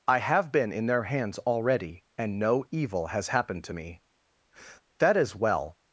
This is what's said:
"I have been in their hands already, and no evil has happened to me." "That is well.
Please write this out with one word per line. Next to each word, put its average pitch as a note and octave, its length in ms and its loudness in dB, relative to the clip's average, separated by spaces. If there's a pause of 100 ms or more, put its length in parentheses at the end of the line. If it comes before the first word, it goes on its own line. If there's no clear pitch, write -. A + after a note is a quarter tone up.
"I B2+ 100 4
have D3+ 340 0
been B2+ 200 2
in A2 160 -2
their B2 160 2
hands A2+ 340 -4
already, A#2 680 -2 (120)
and G#2 220 -4
no A#2 320 2
evil G2+ 420 -4
has G#2 140 -4
happened G2+ 380 -2
to F2 100 -10
me." E2 280 -12 (1000)
"That G3+ 180 6
is C3 180 0
well. F2 420 0 (160)